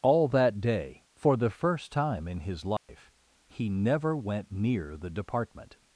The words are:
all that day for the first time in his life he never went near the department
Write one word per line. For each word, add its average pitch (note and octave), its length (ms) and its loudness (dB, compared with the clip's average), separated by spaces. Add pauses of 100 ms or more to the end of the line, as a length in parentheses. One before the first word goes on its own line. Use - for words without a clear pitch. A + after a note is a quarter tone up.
all D3+ 260 6
that B2 300 4
day G2 460 -4 (100)
for C#3 220 4
the A2+ 140 2
first E3+ 400 -2
time C3 360 -2
in F2 120 -6
his D#2+ 260 -8
life - 460 -6 (360)
he A2+ 220 -4
never C#3+ 480 2
went G#2 340 -4
near F#2+ 460 -2
the E2+ 140 -8
department - 640 -6 (180)